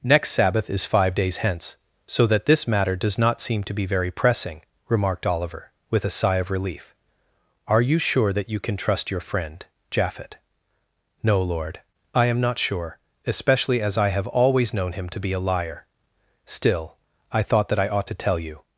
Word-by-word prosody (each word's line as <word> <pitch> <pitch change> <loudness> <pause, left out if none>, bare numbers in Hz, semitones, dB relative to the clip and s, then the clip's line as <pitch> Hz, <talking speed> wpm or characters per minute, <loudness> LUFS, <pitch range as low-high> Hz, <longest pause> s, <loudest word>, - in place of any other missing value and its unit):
"Next 145 +4 +5
Sabbath 105 +3 +2
is 95 -1 +4
five 95 -3 +2
days 95 -2 +1
hence, 90 -6 -2 0.3
so 120 - +4
that 110 -2 +1
this 155 -2 +5
matter 100 -4 +1
does 100 +2 0
not 115 0 +2
seem 110 -5 +3
to 100 - -6
be 100 -1 -3
very 90 -1 -1
pressing," 90 -6 +1 0.3
remarked 100 -5 -1
Oliver 85 -1 -4 0.2
with - - +1
a - - +3
sigh 95 0 +4
of 95 0 -3
relief. 95 -3 -6 0.7
"Are 110 +3 +4
you 150 +7 +2
sure 115 -10 +2
that 100 +1 -4
you 105 -1 -4
can 100 0 -5
trust - - -1
your - - -3
friend, 80 +1 -6 0.3
Japhet?" - - -3 0.8
"No, 105 -4 +2
lord, 80 -3 -5 0.3
I 120 - +5
am 120 0 0
not 120 0 0
sure, 85 -5 -2 0.3
especially 130 -1 +2
as 105 -1 0
I 105 -2 +3
have 100 0 -2
always 125 -2 +2
known 90 -4 -3
him 90 0 -8
to - - -8
be 95 -1 -4
a 95 - -2
liar. 90 -3 -4 0.6
Still, 80 -1 0 0.4
I 110 - +1
thought 105 0 +1
that 105 - 0
I 95 +1 +1
ought 100 -1 -2
to - - -6
tell 95 -4 -1
you." 80 -2 -11
100 Hz, 190 wpm, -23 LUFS, 90-115 Hz, 0.8 s, Next